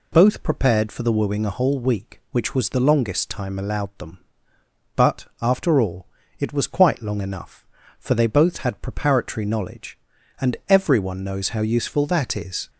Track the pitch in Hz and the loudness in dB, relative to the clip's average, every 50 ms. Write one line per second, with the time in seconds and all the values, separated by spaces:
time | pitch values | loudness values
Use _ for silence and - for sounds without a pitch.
0 | _ _ - 160 185 214 - - - - - - - 131 113 107 110 107 - - | _ _ 4 6 6 6 4 0 -4 -4 -2 2 2 2 4 2 0 -2 -4 -2
1 | 117 117 110 107 107 98 104 104 107 104 101 - 127 135 143 131 120 131 120 92 | 0 0 2 2 2 0 0 -2 -2 -4 -2 -2 -2 -2 0 0 0 -2 -2 -2
2 | - _ - - _ _ - 123 113 - - 135 117 - - 127 127 143 156 147 | -4 _ -20 -20 _ _ -4 -2 -2 0 -2 -2 -2 0 -2 2 2 4 2 2
3 | 120 98 - - - _ - - 98 98 98 98 98 104 107 104 101 98 _ _ | 0 -2 -4 -6 -6 _ -6 -6 -6 -6 -4 -4 -4 -2 -2 -2 -4 -6 _ _
4 | - 82 90 - _ _ _ _ _ _ _ _ _ _ _ _ _ _ _ - | -12 -12 -12 -18 _ _ _ _ _ _ _ _ _ _ _ _ _ _ _ 2
5 | 120 147 - - - _ _ _ 117 120 127 - - 175 156 139 113 92 87 92 | 2 2 2 -2 -18 _ _ _ -2 -2 0 0 0 2 2 2 2 0 -2 -10
6 | - _ _ _ _ _ _ _ 143 131 143 143 131 - - - 185 156 - - | -14 _ _ _ _ _ _ _ -6 -2 -2 -4 -4 -4 2 4 4 4 4 -2
7 | 110 107 107 104 98 98 98 87 82 - - - _ _ _ _ _ - _ _ | -6 -4 -4 -4 -4 -4 -6 -8 -10 -14 -18 -20 _ _ _ _ _ -20 _ _
8 | - - 120 107 117 110 - 143 160 180 175 - - 131 110 _ - - - - | -2 0 2 2 2 4 4 4 4 4 0 -2 -4 -4 -4 _ -8 -6 -4 -2
9 | - 147 139 123 - - - 113 104 104 113 110 95 - - - - - - _ | 0 2 2 2 0 -2 -6 -4 -2 -2 -2 -2 -4 -6 -8 -12 -16 -18 -18 _
10 | _ _ _ _ _ _ _ - 135 127 123 - _ - 196 190 190 - 139 110 | _ _ _ _ _ _ _ -2 -2 -2 -2 -4 _ 2 2 2 4 4 2 2
11 | 95 92 92 95 95 98 98 98 95 - - 110 107 110 117 117 - - - 147 | 2 -2 -6 -6 -6 -4 -4 -4 -4 -4 -2 -2 0 0 0 0 -2 0 -2 -2
12 | 147 147 180 160 131 - - 101 87 95 - - - _ _ | 0 0 0 -2 -2 -2 -6 -8 -6 -6 -10 -10 -10 _ _